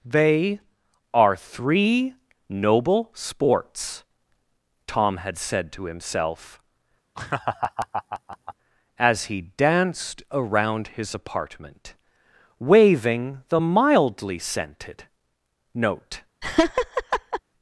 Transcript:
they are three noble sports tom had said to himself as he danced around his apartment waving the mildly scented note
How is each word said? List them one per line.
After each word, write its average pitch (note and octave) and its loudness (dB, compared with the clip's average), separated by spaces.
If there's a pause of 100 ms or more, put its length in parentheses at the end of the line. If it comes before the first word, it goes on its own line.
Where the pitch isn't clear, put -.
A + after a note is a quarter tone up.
they D#3 2 (540)
are G#2 6
three G#3 -2 (320)
noble A#2+ 0
sports - -4 (840)
tom G2+ 0
had F2 -10
said F2 -6
to F#2+ -12
himself E2 -8 (2250)
as A#2+ 2
he F#2 -8
danced E3+ 0
around A2 -2
his - -8
apartment - -10 (680)
waving C3 4
the E3 2
mildly E3 2
scented - -10 (680)
note A2+ -4 (1400)